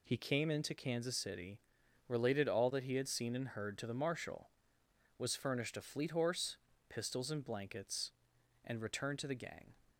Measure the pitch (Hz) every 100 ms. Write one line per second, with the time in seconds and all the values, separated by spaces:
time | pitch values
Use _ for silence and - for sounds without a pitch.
0 | - 120 - 143 160 151 151 117 135 120
1 | 120 120 101 92 90 104 _ _ _ _
2 | - 120 123 139 135 98 123 139 131 131
3 | 131 - 120 123 131 107 104 101 113 120
4 | 156 165 - - - _ _ _ _ _
5 | _ - 123 - 139 123 110 104 - 135
6 | 147 160 165 180 - - _ _ _ -
7 | - 127 127 156 123 104 98 98 98 -
8 | - _ _ _ _ _ - 117 110 -
9 | 139 143 143 127 85 80 - - _